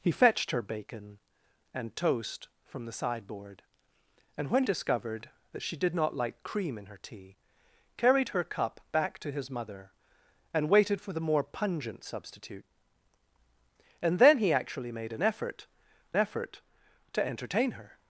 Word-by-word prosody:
He 175 - +4
fetched 240 +4 +5
her 120 - 0
bacon 105 -1 -10 0.5
and 115 -4 -7
toast 130 -10 -1 0.2
from 120 - -10
the 115 - -8
sideboard, 100 -4 -6 0.7
and 145 -2 -4
when 265 - +4
discovered 120 - -1 0.2
that - - -8
she - - -3
did 180 +2 0
not 155 -2 +1
like 120 -3 -4
cream 175 - -3
in 100 - -13
her 100 -1 -16
tea, 95 -2 -15 0.6
carried 260 +1 +5
her 180 -2 0
cup - - -3
back 155 0 0
to 145 - -6
his 140 -2 -5
mother 105 -6 -8 0.6
and 155 -1 +1
waited 205 -1 +6
for 205 -2 -8
the 160 - -4
more 155 -3 +2
pungent 155 - -4
substitute. - - -10 1.4
And 175 +1 +1
then 285 +3 +11
he 200 -7 +3
actually 120 -4 -2
made 115 0 -7
an 155 - -4
effort 220 - -1 0.5
effort - - -1 0.5
to - - +1
entertain 260 -1 0
her. - - -16
140 Hz, 155 wpm, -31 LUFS, 115-190 Hz, 1.4 s, then